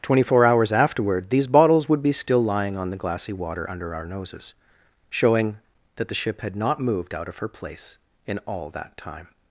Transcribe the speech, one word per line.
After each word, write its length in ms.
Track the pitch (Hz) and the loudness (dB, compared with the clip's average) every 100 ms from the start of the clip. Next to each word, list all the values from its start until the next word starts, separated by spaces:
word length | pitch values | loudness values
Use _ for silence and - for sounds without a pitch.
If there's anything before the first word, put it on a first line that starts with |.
Twenty 220 | - 131 | 2 2
four 220 | 123 127 | 4 6
hours 260 | 120 120 110 | 6 6 4
afterward 580 | 107 147 - 101 92 95 | 4 2 2 0 -2 0
these 180 | 131 131 | 0 4
bottles 400 | 143 160 160 151 | 6 8 4 4
would 140 | 147 | 2
be 100 | 143 | 2
still 320 | 139 - 123 | -2 0 2
lying 340 | 110 101 101 98 | 2 0 -2 -4
on 120 | 92 | -4
the 80 | 95 | -4
glassy 360 | 92 87 - | -4 -4 -6
water 360 | 95 85 85 85 | -8 -6 -6 -8
under 240 | 90 85 | -8 -8
our 120 | 80 | -8
noses, 480 | 85 95 87 - - _ _ _ _ _ _ | -8 -10 -10 -14 -18 _ _ _ _ _ _
showing 480 | - 120 113 110 107 _ _ _ - | 0 2 4 0 -4 _ _ _ -10
that 100 | 117 | -6
the 80 | |
ship 260 | 107 113 101 | -4 -6 -6
had 140 | 107 | -8
not 240 | 98 113 151 | -4 -2 -2
moved 340 | 123 98 85 | -2 -2 -4
out 140 | 82 85 | -10 -10
of 100 | - | -10
her 80 | 110 | -10
place 500 | - 80 76 - - _ _ | -10 -14 -12 -18 -20 _ _
in 140 | - 101 | -8 -8
all 300 | - 95 76 | -6 -8 -8
that 260 | 78 - - | -10 -12 -14
time. 300 | - 78 85 _ _ | -14 -14 -18 _ _